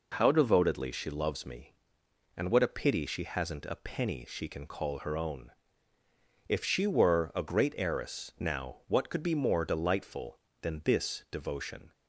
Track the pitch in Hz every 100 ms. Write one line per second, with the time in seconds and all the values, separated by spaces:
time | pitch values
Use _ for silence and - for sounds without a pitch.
0 | _ - 117 156 123 95 85 73 65 -
1 | - 73 78 69 - 62 - _ _ _
2 | _ _ _ - 90 120 123 - 147 98
3 | 73 - 85 - 85 76 - - - -
4 | 117 67 60 - 82 76 71 - 73 71
5 | - 78 80 69 58 _ _ _ _ _
6 | _ _ _ _ - 104 - - 202 147
7 | 92 85 80 95 80 90 143 - 90 69
8 | 60 - - _ 87 69 65 - _ 117
9 | - 160 170 156 127 87 82 82 85 95
10 | - - 60 - _ _ 87 80 101 101
11 | - - _ 80 73 71 - - - _